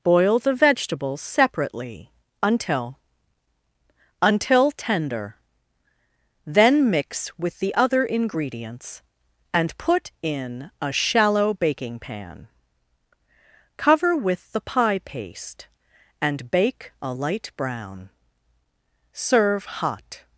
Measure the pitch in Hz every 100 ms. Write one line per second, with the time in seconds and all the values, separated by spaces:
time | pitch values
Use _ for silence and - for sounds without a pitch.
0 | - 175 190 233 269 254 294 262 - 147
1 | 139 143 - - 262 - 143 113 127 107
2 | - _ _ _ 202 226 - 139 120 135
3 | _ _ _ _ _ _ _ _ _ _
4 | _ _ 214 208 - 254 285 - - 196
5 | 151 113 104 - _ _ _ _ _ _
6 | _ _ _ _ - 165 226 294 254 165
7 | - - - - 170 - 190 - 247 262
8 | 262 226 226 165 143 120 113 120 - -
9 | _ _ _ _ _ 175 165 - - 359
10 | - _ 160 143 127 120 147 _ 143 -
11 | - 233 208 208 208 208 165 143 120 117
12 | - 107 92 80 - _ _ _ _ _
13 | _ _ _ _ _ _ _ - 285 311
14 | 349 330 190 180 _ 214 - 262 226 196
15 | - 131 92 - - - - _ _ _
16 | _ _ 147 143 123 180 226 - - _
17 | 131 127 143 214 - - 131 120 101 95
18 | 98 _ _ _ _ _ _ _ _ _
19 | _ - - 247 208 202 - - 160 104
20 | _ - _